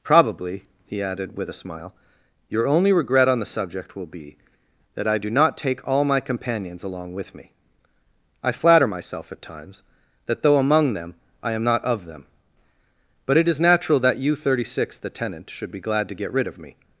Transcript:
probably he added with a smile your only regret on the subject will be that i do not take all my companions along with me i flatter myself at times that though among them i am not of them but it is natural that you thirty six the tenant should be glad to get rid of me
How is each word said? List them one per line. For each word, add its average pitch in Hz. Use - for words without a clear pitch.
probably 101
he 104
added 95
with 95
a -
smile 85
your 113
only 175
regret 131
on 127
the 107
subject 92
will 92
be 78
that 104
i 107
do 104
not 135
take 131
all 139
my 139
companions 107
along 90
with 95
me -
i 127
flatter 165
myself 87
at 87
times 82
that 117
though 147
among 143
them 87
i 117
am 110
not 117
of 110
them 78
but 139
it 165
is 151
natural 170
that 120
you 139
thirty 131
six 123
the -
tenant 90
should -
be 95
glad 107
to 101
get 92
rid 127
of 82
me 76